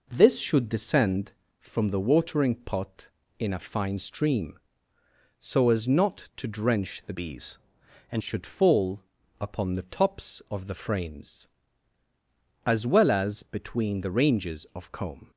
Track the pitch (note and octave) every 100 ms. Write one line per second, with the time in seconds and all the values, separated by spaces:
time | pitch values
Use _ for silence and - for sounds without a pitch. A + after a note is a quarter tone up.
0 | _ A#2+ A3+ C4 - D3 A2+ A2+ - D3
1 | G#2 F#2+ G2 _ _ _ - - G#2 F#2+
2 | G2+ D#3 E3 D3+ C3+ A2+ - G2 F#2+ -
3 | - _ _ _ G#2+ F#2 - A2 G2 G2
4 | - - D3+ B2 D#2 - _ _ _ _
5 | _ _ _ _ - C#3 B2 A2+ A#2 C#3+
6 | G3 - - - A2+ G#2 A2+ A2 F#2+ -
7 | - F#2 E2+ B1+ - - _ _ _ -
8 | _ A#2 - G#2 - - F#3+ B2 F#2+ G2+
9 | _ _ _ _ G2+ - F#2+ F#2 F2+ -
10 | G3 - - - _ G2+ F#2+ F#2 - G2+
11 | E2 D2+ - - - _ _ _ _ _
12 | _ _ _ _ _ _ B2 A2+ A#2+ F#3+
13 | F3+ G2+ G2 G2+ - G#2 - A#2 A2 G2
14 | F#2+ G2 D3 A2+ F2+ D#2+ - - - -
15 | F2+ C2 A1+